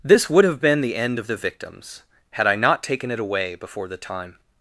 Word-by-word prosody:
This 415 - +6
would 200 - +7
have 170 -9 0
been 145 -1 +4
the 125 -4 -3
end 120 +1 -2
of 115 - -6
the - - -4
victims, - - -10 0.3
had 110 - -1
I 100 -1 +4
not 110 +4 +2
taken 130 -2 -4
it 120 -1 -5
away 95 -4 -4
before 90 - -11
the 95 0 -11
time. 90 -1 -11
115 Hz, 235 wpm, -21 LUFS, 95-130 Hz, 0.3 s, would